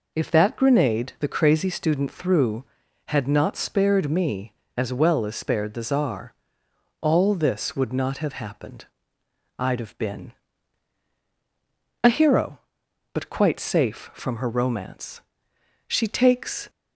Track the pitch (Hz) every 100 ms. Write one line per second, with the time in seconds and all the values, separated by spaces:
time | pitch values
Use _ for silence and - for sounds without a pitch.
0 | _ - 156 160 196 - 269 240 135 110
1 | 127 - 143 - 151 156 185 - 160 139
2 | 139 - 180 180 120 110 - _ _ _
3 | - 147 127 147 170 - - 202 202 202
4 | 147 165 165 98 101 _ _ - 123 127
5 | 160 147 107 - - 113 107 110 113 143
6 | 143 95 - _ _ _ _ _ _ _
7 | 156 165 202 190 147 104 - 139 120 131
8 | 131 139 156 - 107 - - 123 - _
9 | _ _ _ _ _ - 131 123 110 _
10 | 107 98 117 - _ _ _ _ _ _
11 | _ _ _ _ _ _ _ _ _ _
12 | 240 233 311 160 95 143 _ _ _ _
13 | _ 156 - - 196 - - 165 120 -
14 | - - 139 117 127 120 127 113 95 -
15 | - - _ _ _ _ _ _ _ -
16 | 220 - 254 247 - - - _ _